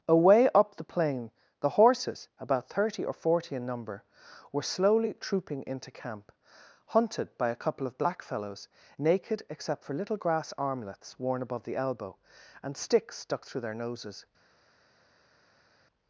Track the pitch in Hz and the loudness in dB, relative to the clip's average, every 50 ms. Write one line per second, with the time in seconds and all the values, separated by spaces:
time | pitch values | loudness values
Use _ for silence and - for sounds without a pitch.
0 | _ - 165 165 165 185 202 226 254 - - 196 208 - - - - - - 180 | _ 6 6 8 8 8 8 8 8 6 6 6 4 4 -2 -16 -16 -6 -2 0
1 | 165 147 139 127 117 110 _ _ _ _ _ _ - 143 - - 214 240 254 - | 0 0 0 -2 -6 -8 _ _ _ _ _ _ -2 0 6 8 8 8 6 4
2 | - 123 98 - - _ _ _ 120 123 139 127 - _ - 196 208 220 - - | -4 -8 -8 -10 -16 _ _ _ -2 0 0 -2 -2 _ -2 -2 -2 -2 -2 -4
3 | - - - - - 165 165 170 165 - 143 127 123 123 123 120 113 107 98 104 | -4 -4 -4 -2 0 0 0 0 0 -4 -8 -6 -4 -6 -6 -6 -6 -10 -10 -12
4 | _ _ _ _ - - - - - - - 143 135 - - - 185 202 220 226 | _ _ _ _ -20 -20 -20 -20 -18 -6 -6 -6 -4 -4 -2 2 4 4 4 4
5 | 226 226 - _ - - 202 190 - - 147 135 - - 135 131 - - - - | 2 -2 -6 _ -6 -2 -2 -2 -2 -4 -8 -8 -6 -8 -8 -8 -10 -14 -18 -12
6 | - 127 110 104 104 - _ _ _ _ - - - - - _ _ _ - 226 | -10 -10 -10 -10 -14 -20 _ _ _ _ -20 -20 -20 -20 -20 _ _ _ 2 2
7 | 233 214 - - 117 - _ - 127 117 120 - - 160 - - 139 127 - - | 2 2 -4 -6 -6 -6 _ -2 -2 -2 -2 -2 -2 -4 -2 -2 -6 -6 -4 -2
8 | 151 175 180 - - - 139 113 104 101 98 - - _ _ _ - - - - | -2 -2 -2 -4 -10 -8 -6 -6 -6 -8 -10 -12 -16 _ _ _ -20 -20 -10 0
9 | 143 156 180 196 - - 220 208 - _ 156 - - - 147 - - - 139 147 | 2 2 2 2 0 -4 -6 -6 -6 _ -12 -10 -6 -6 -6 -6 -6 -8 -6 -6
10 | 202 - 220 202 - 170 160 160 151 - - - 139 139 135 127 110 98 95 _ | -4 -4 -6 -2 0 -2 -2 -2 -4 -8 -8 -6 -4 -4 -4 -6 -8 -10 -12 _
11 | - - - - 127 127 127 127 127 117 127 117 _ 120 - - 135 135 123 110 | -18 -20 -14 -6 -4 -4 -4 -4 -4 -6 -6 -8 _ -6 -4 -4 -2 -4 -4 -6
12 | 107 95 - _ _ _ - - - - - - - 139 139 - - - 240 220 | -8 -12 -12 _ _ _ -20 -20 -20 -20 -20 -12 -12 -10 -10 -10 -2 2 2 2
13 | - - - - - _ 147 - - - - 135 113 110 107 113 117 120 120 117 | 2 0 -18 -18 -6 _ -6 -6 -6 -8 -8 -6 -6 -6 -6 -6 -6 -8 -8 -10
14 | - 107 98 - - _ _ _ _ _ _ _ _ _ _ _ _ _ _ _ | -12 -14 -14 -16 -20 _ _ _ _ _ _ _ _ _ _ _ _ _ _ _
15 | _ _ _ _ _ _ _ _ _ _ _ _ _ _ _ _ _ _ _ _ | _ _ _ _ _ _ _ _ _ _ _ _ _ _ _ _ _ _ _ _
16 | _ | _